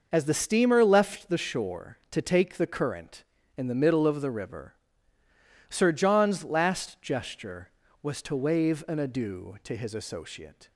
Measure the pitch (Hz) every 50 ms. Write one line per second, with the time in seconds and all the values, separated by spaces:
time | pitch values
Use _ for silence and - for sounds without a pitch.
0 | _ _ - 165 143 151 147 - - - 214 226 247 247 240 233 233 202 196 202
1 | 202 - - - - - 175 165 - - - 131 104 92 90 87 87 - 117 _
2 | _ _ - 160 - - 180 180 190 - - - 175 - - - 165 123 95 85
3 | 80 - - - _ _ _ _ _ _ _ - 127 123 120 127 147 165 165 156
4 | 151 156 147 147 139 139 120 107 95 - - 80 65 - _ _ _ _ _ _
5 | _ _ _ _ _ _ _ _ _ _ _ _ _ _ - - 196 175 160 135
6 | 185 190 208 214 208 202 202 156 156 123 151 160 170 185 185 - - - - _
7 | - - 143 123 - - - - - 101 90 87 95 _ _ _ _ _ _ _
8 | - 143 135 - - - 151 131 131 151 165 165 160 160 160 143 170 - 165 151
9 | 143 135 120 131 117 101 95 90 92 92 98 101 _ - 117 101 120 107 104 107
10 | - - 117 85 78 - - - 80 76 - _ - _ _